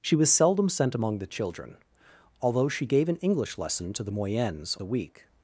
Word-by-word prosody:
She 165 - +2
was 155 -1 +7
seldom 190 +5 +5
sent 140 -9 0
among 110 -3 -2
the 95 - -9
children, - - -8 0.6
although 125 +2 +2
she 140 -1 -3
gave 140 +5 +3
an 170 -1 -1
English 195 +3 -1
lesson 90 +3 -4
to 115 - -5
the 100 - -8
moyennes 105 -5 -3
a - - -8
week. - - -6
125 Hz, 200 wpm, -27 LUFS, 105-160 Hz, 0.6 s, was